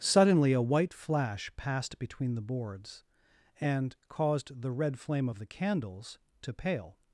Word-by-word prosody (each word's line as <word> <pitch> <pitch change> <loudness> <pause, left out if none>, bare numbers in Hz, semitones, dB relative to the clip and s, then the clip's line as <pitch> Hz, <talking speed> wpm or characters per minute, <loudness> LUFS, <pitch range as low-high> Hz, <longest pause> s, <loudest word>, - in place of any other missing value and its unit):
Suddenly 190 -8 +8
a 125 -2 +4
white 150 +8 +3
flash 135 - -2
passed 135 -2 -4
between 125 0 -4
the 115 - -4
boards, 105 -3 -7 0.6
and 135 -3 0
caused 140 -5 -1
the 130 - -2
red 140 +1 -1
flame 140 -2 -1
of 115 -4 -7
the 110 - -10
candles 115 - -4 0.2
to - - -8
pale. - - -4
130 Hz, 150 wpm, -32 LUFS, 120-150 Hz, 0.6 s, Suddenly